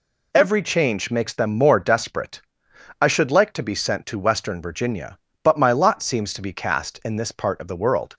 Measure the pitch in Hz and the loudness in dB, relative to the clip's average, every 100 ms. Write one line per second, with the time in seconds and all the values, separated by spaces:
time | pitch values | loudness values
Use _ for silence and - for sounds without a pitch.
0 | _ _ _ 185 190 208 - 170 139 101 | _ _ _ 4 4 0 0 0 0 0
1 | - 117 110 - 110 107 143 110 90 113 | -2 -4 -4 -4 -2 4 4 4 4 0
2 | - - - - _ _ _ _ - - | 0 -8 -8 -14 _ _ _ _ -20 -2
3 | 147 - 135 160 214 - 107 98 - 104 | 0 2 2 2 2 -2 -6 -4 -4 -4
4 | - 104 101 107 - 87 85 85 123 104 | -6 -2 0 0 -4 -8 -8 -6 -4 -4
5 | 67 - _ _ 160 151 127 123 190 - | -10 -16 _ _ 0 4 2 4 2 0
6 | - 120 101 - 101 - 98 71 - - | -4 -4 -4 -8 -10 -8 -2 -2 -4 -10
7 | 113 107 113 - 104 90 85 87 113 104 | -6 -6 -6 -4 -4 -4 -8 -4 -2 -2
8 | 57 | -4